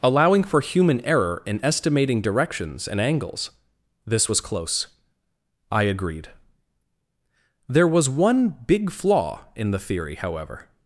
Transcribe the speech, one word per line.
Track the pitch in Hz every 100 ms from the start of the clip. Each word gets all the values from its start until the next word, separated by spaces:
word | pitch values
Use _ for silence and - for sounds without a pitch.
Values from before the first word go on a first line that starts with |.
Allowing | 127 135 165 196
for | 190 151
human | - 175 180 123
error | - 156 87 87
in | - 104
estimating | 139 160 160 143 135 117
directions | 101 107 160 - 82 67 -
and | 101
angles, | 120 156 90 - - _ _ _ _ _
this | - 110 -
was | 104
close. | - 98 82 - - _ _ _ _ _ _ _ _
I | 107
agreed. | 104 95 90 80 - - _ _ _ _ _ _ _ _ _ _ _ _ -
There | 139 175
was | 170 135
one | 135 202 254 240
big | 143 117 208 196
flaw | - 190 190 80 50 -
in | - 104
the | 98
theory, | - 92 78
however. | 76 92 82 76 - - _